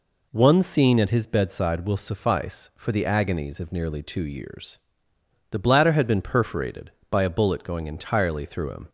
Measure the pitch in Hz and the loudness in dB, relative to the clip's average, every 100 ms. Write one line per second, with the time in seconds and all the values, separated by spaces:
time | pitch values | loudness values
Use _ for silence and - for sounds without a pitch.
0 | _ _ _ 110 131 175 180 - 131 120 | _ _ _ 4 6 6 4 4 6 6
1 | 101 117 110 110 95 - 87 85 92 101 | 4 0 2 0 0 0 -2 0 -2 -4
2 | - 101 120 90 - - - _ - 104 | -4 -2 0 0 -2 -12 -18 _ -4 -2
3 | 90 104 98 87 71 71 85 90 82 76 | 0 0 0 -2 -4 -8 -6 -4 -4 -4
4 | 73 95 78 69 50 - - - _ _ | -6 -6 -6 -8 -12 -14 -16 -18 _ _
5 | _ _ _ _ _ 104 120 135 160 156 | _ _ _ _ _ -4 2 4 4 2
6 | 120 101 - 127 110 82 64 50 - _ | 2 0 0 -2 -2 -4 -6 -8 -18 _
7 | _ 101 95 82 104 82 - 85 78 78 | _ -2 0 0 0 0 -4 -6 -6 -10
8 | - 110 90 76 71 - 73 50 - | -2 0 0 -2 -6 -6 -6 -8 -14